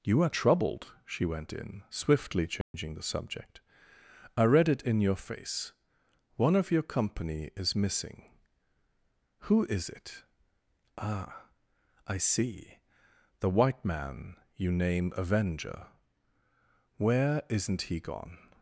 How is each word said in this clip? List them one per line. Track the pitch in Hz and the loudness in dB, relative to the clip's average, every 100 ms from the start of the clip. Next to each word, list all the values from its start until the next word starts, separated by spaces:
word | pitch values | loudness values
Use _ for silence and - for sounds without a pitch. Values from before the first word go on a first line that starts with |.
"You | - 117 | 2 2
are | 170 | 2
troubled," | - 117 175 95 - - - | 2 4 4 2 -4 -12 -20
she | - - 87 | -14 -4 -2
went | 80 76 | -2 -8
in, | 76 78 104 - | -10 -10 -14 -14
swiftly | - - 147 - 92 80 | -6 2 2 4 -2 -2
changing | - - - 78 | -4 -10 -8 -8
the | 76 | -8
subject, | - 82 - - - - _ _ - - - - - - | -6 -6 -6 -12 -14 -20 _ _ -20 -20 -20 -20 -8 2
"I | |
read | 113 147 160 | 6 6 6
it | 135 | 2
in | 127 110 | 2 2
your | 101 95 | 4 2
face. | - - - - - _ _ _ _ _ _ - | -4 -10 -8 -10 -10 _ _ _ _ _ _ 0
One | 127 190 | 4 4
of | 180 | 4
your | 160 | 0
company | 151 135 107 - 82 78 76 - | 2 0 0 -2 -4 -4 -8 -4
is | 92 | -2
missing. | - 101 - - - - _ _ _ _ _ _ _ _ _ _ _ | 0 0 0 -6 -14 -20 _ _ _ _ _ _ _ _ _ _ _
Who | - 220 | 2 2
is | - 98 - | 4 -2 -4
it? | - - - _ _ _ _ _ _ _ - | -12 -18 -18 _ _ _ _ _ _ _ -8
Ah! | 104 104 - - - _ _ _ _ _ - | -4 -4 -6 -14 -20 _ _ _ _ _ -8
I | 95 | -4
see, | - - 123 87 - - _ _ _ _ _ _ | 0 0 -2 -4 -18 -20 _ _ _ _ _ _
the | 98 | 2
white | 95 131 - | 4 4 2
man | 101 78 69 65 82 90 _ - | -4 -2 -6 -10 -14 -18 _ -4
you | 90 | 0
name | 87 90 87 90 - | 2 2 2 0 -2
Avenger. | 90 104 98 78 - 50 - _ _ _ _ _ _ _ _ _ _ _ | 0 2 0 -4 -8 -12 -16 _ _ _ _ _ _ _ _ _ _ _
Where | 107 123 139 151 - | 2 4 2 0 0
isn't | 110 - 92 | -2 0 -4
he | - 82 | -2 -4
gone?" | - 50 - 87 - - | -4 -10 -12 -18 -20 -20